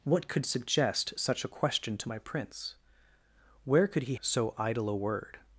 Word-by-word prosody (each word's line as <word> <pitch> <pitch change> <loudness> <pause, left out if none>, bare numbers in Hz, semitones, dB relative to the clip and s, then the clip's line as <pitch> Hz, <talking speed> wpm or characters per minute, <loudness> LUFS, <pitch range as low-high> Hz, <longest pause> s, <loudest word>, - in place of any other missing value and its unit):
What 170 +4 +2
could 140 - -1
suggest 125 -1 +2
such - - 0
a - - -3
question 110 -2 0
to 110 - -5
my 110 -1 -6
prince? 110 - -7 0.9
where 160 +8 +7
could 160 -7 -1
he 130 +1 -3
so 115 -3 +1
idle 110 0 -1
a 105 - 0
word 105 +1 -4
115 Hz, 170 wpm, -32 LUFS, 110-140 Hz, 0.9 s, where